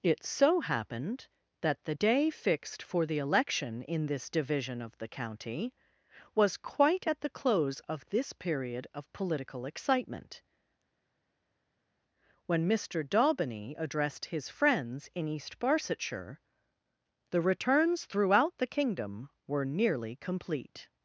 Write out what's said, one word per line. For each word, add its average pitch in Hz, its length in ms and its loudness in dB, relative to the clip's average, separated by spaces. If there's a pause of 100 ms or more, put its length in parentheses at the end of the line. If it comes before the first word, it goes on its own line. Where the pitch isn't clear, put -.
It 165 200 2
so 311 380 4
happened 147 640 -4 (340)
that 151 220 0
the 156 100 -4
day 247 400 2
fixed - 520 -2
for 170 220 0
the 151 140 0
election 139 640 0
in 156 240 -2
this 143 240 -4
division 131 500 -2
of 117 180 -10
the 113 100 -8
county 120 680 -6 (640)
was 208 200 4
quite - 480 2
at 311 160 0
the 294 80 -6
close 165 600 2
of 156 220 -6
this 247 220 -2
period 131 640 -4
of - 160 -10
political 160 540 -4
excitement. - 760 -4 (2000)
When 165 220 2
Mister 190 340 0
Daubeny 147 760 0
addressed 147 500 -2
his 156 240 -4
friends 147 640 0
in 160 120 -2
East 151 320 -6
Barsetshire 156 800 -2 (920)
the 175 100 2
returns 277 640 2
throughout 208 540 2
the 202 100 0
kingdom 131 640 -2 (180)
were 139 160 0
nearly 135 520 0
complete. - 760 -6 (140)